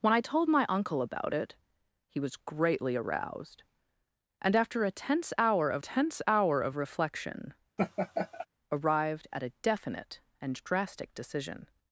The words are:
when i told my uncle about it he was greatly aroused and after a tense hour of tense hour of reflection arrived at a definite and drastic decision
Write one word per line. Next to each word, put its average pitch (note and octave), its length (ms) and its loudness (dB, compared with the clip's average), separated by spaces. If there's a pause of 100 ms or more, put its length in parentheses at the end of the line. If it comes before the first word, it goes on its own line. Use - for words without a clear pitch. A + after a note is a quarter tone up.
when A3 120 6
i A#3 80 6
told D#4 280 2
my D4 180 6
uncle F#3 360 0
about - 320 -4
it - 220 -4 (520)
he - 120 -4
was C#3 180 -4
greatly D3+ 580 0
aroused - 680 -4 (760)
and G3 160 2
after A3+ 300 2
a F#3+ 60 0
tense - 460 -2
hour G3+ 320 4
of C#3+ 140 -2
tense C#4+ 480 -2
hour F#3+ 340 4
of C3+ 140 -2
reflection - 800 -4 (1160)
arrived D#3 600 0
at C#3 120 -6
a B2 80 -6 (100)
definite - 580 -2 (220)
and C3 140 -4
drastic - 580 -4
decision - 560 -8 (220)